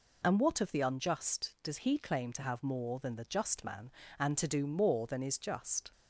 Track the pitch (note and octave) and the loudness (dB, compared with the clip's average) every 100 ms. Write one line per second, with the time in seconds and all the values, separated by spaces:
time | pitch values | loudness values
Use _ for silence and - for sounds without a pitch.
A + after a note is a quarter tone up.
0 | _ _ F3+ G3+ D4 - G3+ D3+ C3 C3 | _ _ 4 6 4 4 0 2 2 0
1 | F3 D#3+ - - - _ - D3 B3+ D4 | -2 0 -2 -4 -6 _ -8 -2 0 0
2 | - C#3+ A#2+ A#2+ C3+ A#2+ C#3 C3 A#2+ B2+ | 2 -2 -2 -4 -4 -2 0 0 -2 -2
3 | C3 A2+ A#2 F#3+ A3 - - G2 B2 - | -4 -4 -2 -2 0 -2 -4 -8 -12 -16
4 | - - C#3+ D3 D3+ C#3+ C#3+ D#3+ G#3 A#2 | -20 -2 0 2 2 0 0 2 4 4
5 | A#2 C3 C3+ - - E3 - - - - | 0 -2 -2 -2 -2 -4 -4 -6 -6 -20